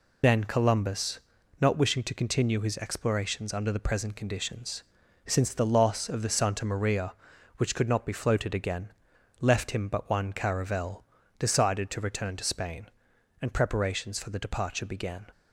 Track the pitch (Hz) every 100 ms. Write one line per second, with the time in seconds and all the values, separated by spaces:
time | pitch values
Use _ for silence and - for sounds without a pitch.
0 | _ _ 127 113 107 123 117 110 98 98
1 | - - _ _ _ _ 135 156 139 127
2 | - - 120 - 120 110 107 - - -
3 | 117 107 95 - 107 101 107 104 - 107
4 | 104 101 104 95 - - 120 - _ _
5 | _ _ - - 127 - 110 113 113 -
6 | - 123 110 - 107 98 107 98 107 101
7 | 92 - - - - - 120 - 120 120
8 | - 104 120 110 101 98 95 90 107 _
9 | _ _ _ _ 123 120 - 117 98 107
10 | - 101 98 95 107 95 92 98 87 92
11 | _ _ _ _ 123 - 104 95 98 -
12 | 101 - 101 92 - - 90 80 - _
13 | _ _ _ _ 127 - 123 110 98 95
14 | - 98 - 101 - - 95 - 101 98
15 | 92 90 104 _ _